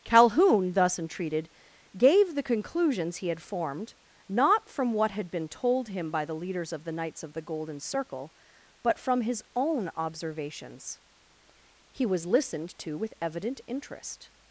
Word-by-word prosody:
Calhoun, 230 - +7
thus 180 -1 +4
entreated, 160 -1 -4 0.5
gave 330 - +7
the 280 - -1
conclusions 235 - 0
he 185 - -5
had 165 -1 -2
formed, 170 +2 -5 0.3
not 275 - +4
from 255 -5 -1
what 215 0 +2
had 200 -2 -5
been 165 -2 -4
told 245 +7 0
him 180 -5 -5
by 155 -1 -1
the 160 - -6
leaders 175 0 -5
of 155 -2 -7
the 165 - -6
Knights 165 0 -5
of 155 -2 -11
the 160 - -6
Golden 155 -2 -7
Circle, 270 - -4 0.5
but - - +2
from 250 -1 +1
his 235 -1 -1
own 255 - 0
observations. 160 -2 -6 0.9
He 260 - -1
was 185 -6 0
listened 180 - +1
to 155 -2 -6
with 220 +5 -5
evident 170 +10 -4
interest. 265 +4 -8
185 Hz, 155 wpm, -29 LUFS, 160-245 Hz, 0.9 s, Calhoun